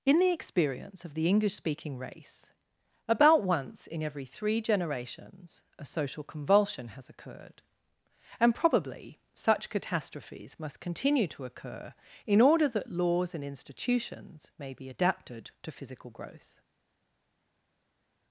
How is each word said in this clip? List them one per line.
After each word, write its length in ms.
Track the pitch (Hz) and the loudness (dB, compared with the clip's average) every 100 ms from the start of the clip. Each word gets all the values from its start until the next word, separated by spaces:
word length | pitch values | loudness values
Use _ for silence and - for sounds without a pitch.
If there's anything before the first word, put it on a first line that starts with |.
In 140 | - 320 | 4 4
the 160 | 370 | 4
experience 720 | 349 - - 147 127 - - | 2 -2 0 0 -2 -10 -12
of 80 | 165 | -8
the 140 | 147 160 | 0 2
English 260 | 208 208 | 4 2
speaking 420 | - 165 147 151 | 0 -4 -4 -6
race, 580 | 127 127 - - - - _ _ _ _ _ - | -8 -8 -12 -16 -18 -18 _ _ _ _ _ -2
about 360 | 226 294 320 | 6 8 6
once 420 | 196 160 135 - | 4 0 -2 -12
in 160 | - 160 | -8 -6
every 240 | 156 143 | -6 -6
three 340 | 131 - 214 226 | -10 -4 -2 0
generations 1000 | 220 202 170 131 123 - 104 - 175 - _ - | 0 0 0 -4 -6 -12 -16 -18 -20 -20 _ -14
a 80 | |
social 380 | 147 - 143 - | -8 -4 -4 -4
convulsion 720 | - 151 143 202 202 - 120 135 | -10 -8 4 6 6 -4 -10 -12
has 100 | - | -16
occurred; 540 | - 131 123 55 - _ _ _ _ _ _ - - | -16 -14 -14 -16 -20 _ _ _ _ _ _ -20 2
and 160 | 240 | 4
probably 640 | 226 320 233 135 - - - _ | 4 2 2 0 -12 -14 -18 _
such 340 | - - 220 - | -2 2 2 0
catastrophes 920 | 202 - 170 - 147 - - 107 - | -6 -2 -2 -2 -12 -12 -14 -12 -8
must 220 | 156 - | -8 -6
continue 460 | 175 170 277 294 185 | -6 0 2 2 0
to 180 | - | -4
occur 480 | 127 - 127 120 95 - - - | -10 -8 -10 -8 -12 -16 -20 -16
in 160 | - 208 | 4 8
order 260 | 262 320 294 | 8 8 4
that 240 | 208 - | 0 -2
laws 440 | 170 175 175 180 | 0 2 2 0
and 80 | 151 | -4
institutions 1040 | 143 139 - - - 247 - 110 - 156 - - | -6 -8 -10 -4 0 0 0 -10 -12 -16 -18 -12
may 160 | 139 | -12
be 160 | 131 131 | -10 -12
adapted 640 | 123 180 - - 113 - _ | 2 2 2 -10 -12 -14 _
to 80 | - | -14
physical 400 | - 120 131 123 | -10 -12 -12 -14
growth. 440 | 110 - - - _ _ _ _ _ _ _ _ _ _ _ _ _ _ _ _ _ _ | -12 -14 -14 -20 _ _ _ _ _ _ _ _ _ _ _ _ _ _ _ _ _ _